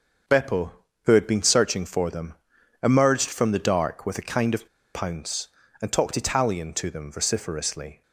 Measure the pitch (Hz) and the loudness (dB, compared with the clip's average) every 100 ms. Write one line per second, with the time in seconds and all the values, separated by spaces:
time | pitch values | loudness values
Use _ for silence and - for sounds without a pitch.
0 | _ _ _ 139 135 95 82 - _ _ | _ _ _ 2 4 -4 -4 -10 _ _
1 | - 110 95 107 - 123 107 98 90 - | 6 6 6 0 4 4 2 -2 -4 -4
2 | 85 85 82 - _ _ _ _ 120 131 | -4 -4 -10 -14 _ _ _ _ 2 4
3 | 135 131 - - 113 98 - 90 80 - | 4 2 -2 0 0 2 2 0 -2 -4
4 | 98 - - 123 117 110 - _ _ - | -8 -8 -4 -2 0 -2 -6 _ _ -8
5 | 92 82 - - - _ _ _ 110 - | -6 -6 -6 -8 -10 _ _ _ -2 0
6 | 147 - - 131 123 90 80 - 90 80 | 0 -2 -2 0 0 -2 -6 -6 -6 -8
7 | 73 - - 110 - 78 - - 71 - | -10 -6 -2 -2 -4 -6 -6 -8 -14 -16
8 | _ | _